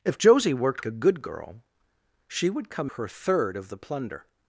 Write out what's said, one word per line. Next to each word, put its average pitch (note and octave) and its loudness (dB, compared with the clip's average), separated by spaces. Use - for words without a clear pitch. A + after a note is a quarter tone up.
If D#3+ -2
Josie A3+ 6
worked B2+ -2
a A2+ -6
good A2+ 2
girl, D#2+ -12
she - -2
would A3+ -6
come C#3+ -6
her A2+ -6
third A#2+ 0
of G2 -8
the G#2 -10
plunder. A#2 -10